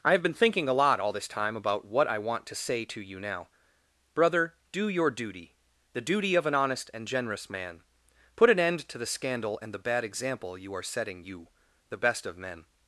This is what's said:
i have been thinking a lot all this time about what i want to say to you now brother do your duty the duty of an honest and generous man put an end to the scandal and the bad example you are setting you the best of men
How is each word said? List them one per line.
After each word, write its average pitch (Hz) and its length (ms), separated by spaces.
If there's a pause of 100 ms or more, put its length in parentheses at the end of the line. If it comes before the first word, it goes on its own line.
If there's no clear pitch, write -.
i 156 100
have 185 100
been 175 100
thinking 202 340
a 131 60
lot 135 260
all 101 120
this 101 160
time 107 280
about 104 300
what 117 220
i 110 100
want 107 300
to - 80
say 117 300
to 110 160
you 95 180
now 95 300 (640)
brother 165 420 (180)
do 208 160
your 170 200
duty 104 460 (380)
the 127 80
duty 185 340
of 165 100
an 151 80
honest 135 400
and 113 140
generous 120 420
man 90 340 (520)
put 233 140
an 208 100
end 170 300
to - 80
the 117 80
scandal 113 560
and 110 120
the 101 60
bad 120 240
example 113 540
you 98 180
are 92 80
setting 98 400
you 87 280 (420)
the 110 60
best 120 280
of 90 100
men 87 300 (220)